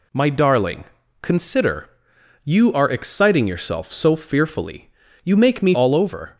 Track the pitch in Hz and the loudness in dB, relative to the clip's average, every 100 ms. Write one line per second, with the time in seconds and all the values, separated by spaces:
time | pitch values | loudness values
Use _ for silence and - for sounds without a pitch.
0 | _ 131 147 139 143 127 92 - - _ | _ -2 -2 2 2 2 0 -8 -16 _
1 | _ _ - 175 - 269 160 71 - _ | _ _ -2 -2 0 0 0 -4 -12 _
2 | _ _ _ _ - 185 233 143 139 127 | _ _ _ _ -2 2 2 2 0 -2
3 | - - 202 170 101 90 - 82 - - | -4 0 2 2 -2 -6 -8 -8 -6 0
4 | 160 156 - 139 156 - 85 - _ _ | 0 0 -2 -2 -2 -4 -10 -14 _ _
5 | _ _ 175 202 247 254 190 175 127 147 | _ _ 0 4 4 2 0 2 2 2
6 | 196 82 80 | -2 -6 -14